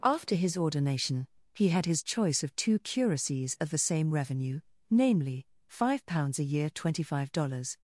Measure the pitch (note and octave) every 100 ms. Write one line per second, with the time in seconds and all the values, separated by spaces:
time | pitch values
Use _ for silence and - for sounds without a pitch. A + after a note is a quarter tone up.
0 | C4 D#4 - F3+ F3+ F3+ D#3+ D3 C#3+ C3
1 | - B2+ C3 - _ - G3 F3+ E3+ D#3+
2 | - - F#3+ C#3 D3 - - G#3+ - B3+
3 | B3 D3 - C3+ C3 - D#3 D#3 - D#3+
4 | D#3 D3+ C3+ C3 C3 C#3+ _ _ _ A3+
5 | C4 G3 C3+ C3 - - _ - A#3+ C#4
6 | - E3 C#3+ C3 C#3 D3 D3+ - E3 D#3+
7 | D#3 C#3+ C#3 E3+ C#3+ B2+ C3 - _ _